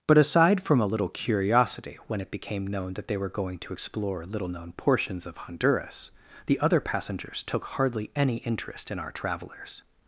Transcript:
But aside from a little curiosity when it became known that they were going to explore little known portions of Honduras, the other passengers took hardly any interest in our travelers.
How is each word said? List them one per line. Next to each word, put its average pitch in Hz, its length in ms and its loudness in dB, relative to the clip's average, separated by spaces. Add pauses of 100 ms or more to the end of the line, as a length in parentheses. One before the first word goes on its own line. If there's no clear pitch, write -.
But 151 100 10
aside 170 460 6
from 135 180 4
a 107 60 2
little 101 220 0
curiosity 110 960 0
when 104 140 -4
it 95 100 -10
became 98 340 -6
known 95 300 -4
that 101 120 -8
they 104 100 -2
were 98 120 -2
going 92 300 -4
to - 140 -10
explore 95 540 -4
little 98 240 -4
known 87 240 -8
portions 101 540 0
of 76 100 -12
Honduras, - 720 0 (360)
the 143 140 2
other 160 200 4
passengers - 640 -6
took - 220 -4
hardly 120 500 -2
any 135 240 2
interest - 520 -4
in 95 80 -4
our 80 120 -6
travelers. - 720 -8 (240)